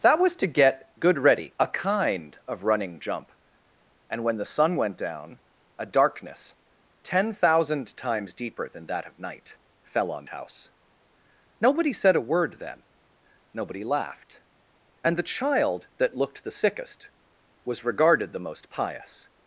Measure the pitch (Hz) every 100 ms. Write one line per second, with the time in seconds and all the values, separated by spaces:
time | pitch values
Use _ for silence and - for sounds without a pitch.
0 | 247 320 359 - 180 143 135 - - _
1 | 175 151 135 113 80 - - - 185 208
2 | 123 95 76 - - 107 101 107 95 82
3 | - 87 - _ _ _ _ _ _ _
4 | _ 117 117 113 101 - 156 170 107 90
5 | 90 78 78 - _ _ _ - 107 135
6 | 143 - 82 - - _ _ _ _ _
7 | - 180 220 208 170 165 147 151 117 -
8 | 131 110 101 - 123 - 78 85 82 90
9 | 82 80 90 67 - - _ _ _ 117
10 | 92 76 71 71 65 - - _ _ _
11 | _ _ _ _ _ _ 240 285 311 220
12 | 196 170 117 170 151 - 78 64 _ _
13 | _ _ _ _ _ 113 92 95 110 143
14 | 76 - _ - _ _ _ _ _ _
15 | 165 170 170 - 277 269 110 90 - _
16 | 127 127 139 - 110 - 208 - - -
17 | - _ _ _ _ _ 120 117 120 104
18 | 160 147 95 92 87 78 - - 110 123
19 | - - - _